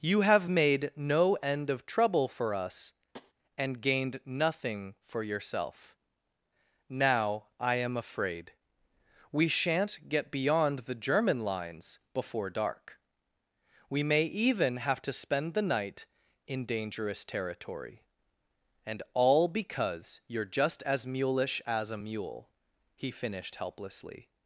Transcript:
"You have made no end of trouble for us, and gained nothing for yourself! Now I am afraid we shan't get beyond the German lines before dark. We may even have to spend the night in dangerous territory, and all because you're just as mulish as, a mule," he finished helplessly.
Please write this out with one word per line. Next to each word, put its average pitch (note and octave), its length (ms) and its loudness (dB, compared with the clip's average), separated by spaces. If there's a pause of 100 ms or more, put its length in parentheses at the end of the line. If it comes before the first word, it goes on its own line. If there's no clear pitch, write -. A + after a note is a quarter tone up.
"You F#3+ 200 4
have G3 280 6
made D3 480 4
no D#3 480 4
end C#3+ 260 -2
of C3 160 -2
trouble F#3 420 2
for A2 280 -2
us, - 380 -4 (640)
and C3+ 240 -4
gained C3+ 420 0
nothing B2+ 760 -2
for A2 220 -6
yourself! G2+ 720 -6 (920)
Now A#2+ 600 2 (100)
I B2 180 0
am B2 200 0
afraid F#2 560 -4 (800)
we D#3 160 2
shan't E3 600 0
get C#3+ 240 -2
beyond C#3+ 480 2
the B2 140 -8
German C#3+ 460 2
lines F2 600 -4 (140)
before A2 360 -4
dark. - 500 -4 (920)
We C#3+ 140 0
may D3+ 200 4
even F#3+ 540 2
have B2+ 240 -2
to C#3 100 -2
spend D3 420 -2
the G#3+ 80 2
night A2 440 -2 (400)
in C3 200 -6
dangerous G#2+ 580 -4
territory, F2 800 -8 (840)
and A2 160 -8 (120)
all C#3 340 6
because A#2 800 -4
you're A2+ 180 -4
just C#3 380 0
as C3+ 220 0
mulish C3 600 0
as, A2 240 -2
a A2 80 -6
mule," G2+ 540 -8 (440)
he C3 160 -6
finished G2+ 460 -8
helplessly. - 720 -8 (180)